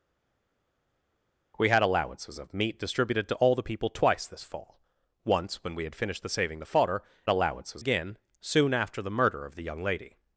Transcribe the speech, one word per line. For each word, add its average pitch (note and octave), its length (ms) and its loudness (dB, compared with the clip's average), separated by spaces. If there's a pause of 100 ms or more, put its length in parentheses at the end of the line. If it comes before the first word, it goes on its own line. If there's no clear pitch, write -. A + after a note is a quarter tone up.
(1600)
We A2 120 4
had A2+ 120 8
allowances D#2 560 0
of D2 160 -14
meat G#2+ 240 -2
distributed G#2+ 520 -2
to - 60 -2
all B2+ 200 4
the B2 80 -4
people A2 260 -4
twice - 360 2
this - 180 -18
fall - 360 -16 (440)
once F#2+ 400 0
when E2+ 100 -6
we E2 120 -4
had D#2 100 -10
finished G#2 260 -4
the G2 80 -8
saving D#2+ 300 -4
the D#2+ 80 -12
fodder, G#2 340 2 (260)
allowances F2 560 0
again G#2+ 380 -2 (240)
soon C#3+ 320 2
after A2+ 300 -2
the G2 80 -6
murder G#2 340 0
of D2 120 -12
the E2 80 -10
young D#2+ 180 -6
lady. F#2 360 -4 (180)